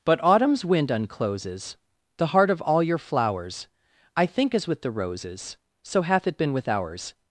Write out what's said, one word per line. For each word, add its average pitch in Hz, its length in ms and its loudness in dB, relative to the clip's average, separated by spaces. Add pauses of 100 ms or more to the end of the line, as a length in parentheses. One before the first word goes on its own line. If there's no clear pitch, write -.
But 160 200 2
autumn's 226 420 4
wind 165 240 2
uncloses 101 840 -4 (420)
The 165 100 0
heart 190 240 4
of 170 120 -2
all 160 200 2
your 165 160 0
flowers, 101 680 -4 (480)
I 175 100 4
think 254 280 -2
as 208 120 0
with 165 140 -4
the 123 120 -4
roses, 92 680 -8 (220)
So - 220 0
hath 185 240 2
it 170 100 -2
been 147 160 0
with 131 160 -2
ours. 90 460 -6 (160)